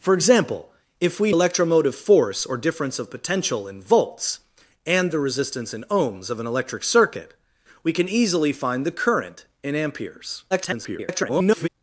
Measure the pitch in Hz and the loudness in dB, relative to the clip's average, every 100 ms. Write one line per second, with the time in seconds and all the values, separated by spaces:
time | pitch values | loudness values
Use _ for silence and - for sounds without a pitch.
0 | - 190 170 240 165 92 - _ _ _ | 2 2 6 6 4 -6 -10 _ _ _
1 | 175 - 208 170 175 175 170 160 143 - | -2 0 2 4 2 2 2 4 2 -2
2 | - 190 107 95 - 127 160 160 139 - | 6 6 6 -2 -6 -2 -2 -2 -6 -6
3 | 117 127 - 190 - 117 98 98 98 226 | -10 -10 -4 -4 -2 -4 -6 -14 4 4
4 | 113 - - - _ _ _ _ - 185 | 4 -6 -8 -8 _ _ _ _ -2 0
5 | 180 156 139 127 135 135 113 110 107 202 | 2 0 0 -2 -4 -6 -8 -10 -2 0
6 | 135 95 92 113 117 123 123 107 - 233 | 0 -4 -8 -6 -4 -4 -4 -8 2 4
7 | 208 - 82 _ _ _ _ _ 160 165 | 4 0 -14 _ _ _ _ _ -4 -2
8 | 180 220 226 175 151 139 131 127 147 180 | 0 2 2 2 0 0 -2 -2 -4 -2
9 | - 202 92 - _ _ 143 147 151 139 | 0 0 -4 -16 _ _ -6 -4 -4 -6
10 | 98 - - - _ 185 - 120 - 90 | -12 -12 -16 -16 _ -4 -2 -8 -8 -8
11 | 98 - 107 147 185 220 160 _ | -6 -4 -2 2 2 0 -2 _